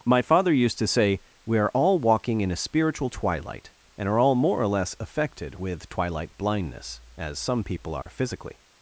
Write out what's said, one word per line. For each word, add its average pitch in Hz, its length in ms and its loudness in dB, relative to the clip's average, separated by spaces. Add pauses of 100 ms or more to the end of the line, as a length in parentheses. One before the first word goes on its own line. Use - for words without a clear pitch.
My 123 180 6
father 180 300 4
used 123 260 2
to 107 80 0
say 101 340 2 (240)
we 113 120 2
are 104 120 2
all 170 300 2
walking 113 400 2
in 95 120 2
a 87 40 0
spiritual 151 540 -2
twilight, - 640 -6 (240)
and 98 100 -2
are 107 100 2
all 131 160 4
more 156 240 2
or 113 100 0
less 98 300 -2
affected 85 600 -6
with 90 320 -6
twilight 85 480 -4
blindness, 98 640 -4 (140)
as 73 240 -8
some 123 240 -2
people 82 320 -6
are 67 140 -10
physically. - 500 -8 (220)